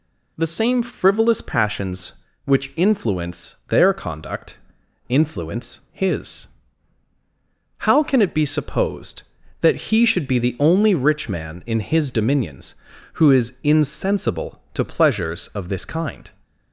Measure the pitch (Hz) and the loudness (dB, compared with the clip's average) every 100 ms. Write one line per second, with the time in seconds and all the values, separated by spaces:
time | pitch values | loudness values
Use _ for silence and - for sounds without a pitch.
0 | _ _ _ - 160 - 226 254 240 - | _ _ _ -4 -2 0 0 0 -2 2
1 | 185 208 226 220 - 127 107 - 95 92 | 2 4 2 2 0 0 0 -2 -4 -4
2 | - - _ _ - 139 - - 196 208 | -8 -14 _ _ 0 0 0 0 2 2
3 | 110 92 87 87 - - _ 117 185 - | 0 -2 -4 -6 -10 -14 _ 2 2 0
4 | - 78 73 101 - - - _ _ _ | -6 -8 -8 -10 -10 -20 -20 _ _ _
5 | _ 131 151 - 80 - - - _ - | _ 0 0 -2 -6 -6 -8 -12 _ -4
6 | 190 117 - - - _ _ _ _ _ | -2 -2 -6 -10 -12 _ _ _ _ _
7 | _ _ _ _ _ _ _ _ - 262 | _ _ _ _ _ _ _ _ 2 2
8 | 294 262 185 156 151 - - 120 87 - | 4 2 2 2 0 -2 -2 -2 0 -2
9 | - - - _ - - 165 139 - 220 | -10 -12 -20 _ -20 0 2 2 0 2
10 | 233 175 139 127 123 123 147 190 214 170 | 4 2 0 0 0 2 2 4 4 4
11 | 135 151 - 87 78 85 101 110 104 160 | 2 0 -4 -6 -6 -10 -2 -2 0 0
12 | 143 117 107 143 87 67 - - - - | 0 0 2 0 -2 -8 -14 -14 -20 -20
13 | - - 156 135 117 - 147 156 147 - | -20 2 4 6 2 -2 2 2 2 -2
14 | 190 202 - 82 78 - _ - 120 - | -2 0 0 -2 -8 -10 _ -4 -4 2
15 | 156 104 82 85 - 101 90 95 - 160 | 2 2 -4 -6 -6 -8 -4 -6 -4 -6
16 | 160 64 - _ _ _ _ | -6 -8 -20 _ _ _ _